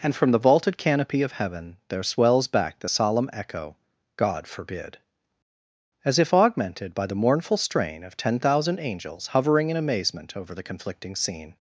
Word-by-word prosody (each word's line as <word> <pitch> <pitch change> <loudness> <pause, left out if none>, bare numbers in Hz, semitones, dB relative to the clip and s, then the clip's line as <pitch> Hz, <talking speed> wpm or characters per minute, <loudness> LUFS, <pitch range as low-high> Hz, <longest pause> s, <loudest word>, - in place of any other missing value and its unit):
and 145 -3 0
from 130 - +3
the 115 - +5
vaulted 165 - +5
canopy 140 -3 +1
of 140 - -1
heaven 85 -3 -7
there 95 0 -5
swells 125 +4 +4
back 90 - -1
the - - -6
solemn 115 +4 +1
echo, 80 -7 -10 0.4
"God - - -1
forbid!" - - -11 1.1
As 140 +4 +2
if 170 +1 +3
augmented 100 - +3
by 100 - -3
the 100 0 -7
mournful 140 - +2
strain 80 - -2
of 90 - -17
ten 115 +2 -1
thousand 150 +7 +1
angels 95 - -8
hovering 150 +4 +3
in 165 - -2
amazement 135 - -2
over - - -10
the - - -11
conflicting 95 +1 -11
scene! 80 -5 -4
120 Hz, 170 wpm, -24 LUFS, 95-150 Hz, 1.1 s, the